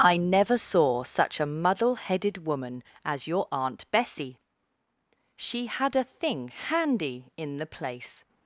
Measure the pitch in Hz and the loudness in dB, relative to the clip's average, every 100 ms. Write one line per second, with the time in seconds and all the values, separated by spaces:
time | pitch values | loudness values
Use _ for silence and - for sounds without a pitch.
0 | 202 175 175 190 202 240 - 185 143 123 | 6 4 4 4 4 2 4 4 4 2
1 | 127 - 151 - 147 151 180 196 233 247 | -2 0 0 0 -2 0 0 2 0 -2
2 | - 185 202 180 156 143 127 123 - - | -2 0 0 -2 -4 -2 -4 -10 -14 -8
3 | - 143 156 170 - 139 131 117 - 214 | -6 -4 -2 -2 -2 -2 -2 -4 0 0
4 | 240 - 131 123 _ _ _ _ _ _ | 0 -8 -10 -12 _ _ _ _ _ _
5 | _ _ _ - - 240 240 - 269 262 | _ _ _ -8 -6 -4 -6 -2 2 2
6 | 247 _ 320 165 123 - - 330 320 233 | -2 _ -4 -2 -6 -10 -2 0 2 2
7 | 151 123 127 - 151 143 151 - 139 123 | 0 -6 -14 -10 -6 -6 -8 -6 -8 -8
8 | - - _ _ | -12 -14 _ _